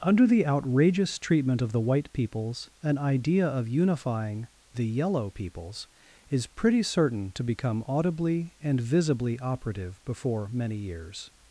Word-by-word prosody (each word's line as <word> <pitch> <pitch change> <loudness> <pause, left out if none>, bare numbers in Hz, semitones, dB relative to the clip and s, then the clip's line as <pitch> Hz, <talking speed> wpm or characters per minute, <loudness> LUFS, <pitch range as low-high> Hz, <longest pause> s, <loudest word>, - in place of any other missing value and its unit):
Under 210 +7 +7
the 235 -7 +5
outrageous 145 +7 +3
treatment 130 -7 +2
of 120 -3 -2
the 120 - +2
white 135 +5 +1
peoples 115 -1 -5
an 150 -2 +1
idea 145 +6 +2
of 130 -7 -2
unifying 120 - -1 0.3
the 120 -1 -2
"Yellow" 140 - -1
peoples 95 0 -10 0.5
is 130 -4 0
pretty 230 +1 +3
certain 135 - +1
to - - -4
become 120 -1 -2
audibly 165 +3 0
and 140 -4 +1
visibly 125 -3 +1
operative 110 -7 -6
before 115 -5 -4
many 120 -3 -3
years. 85 -5 -10
130 Hz, 140 wpm, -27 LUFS, 115-160 Hz, 0.5 s, Under